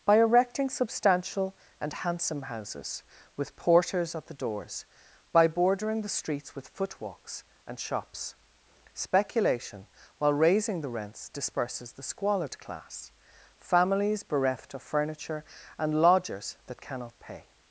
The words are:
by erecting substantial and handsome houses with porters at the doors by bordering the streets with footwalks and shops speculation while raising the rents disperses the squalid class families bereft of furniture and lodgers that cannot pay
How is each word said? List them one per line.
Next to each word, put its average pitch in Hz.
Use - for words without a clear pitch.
by 208
erecting 240
substantial 190
and 147
handsome 175
houses -
with -
porters 170
at 160
the -
doors 107
by 165
bordering 190
the 208
streets -
with -
footwalks -
and 123
shops -
speculation 151
while 147
raising 175
the 143
rents 107
disperses -
the 139
squalid 196
class -
families 196
bereft 131
of -
furniture 151
and 156
lodgers 170
that -
cannot 123
pay -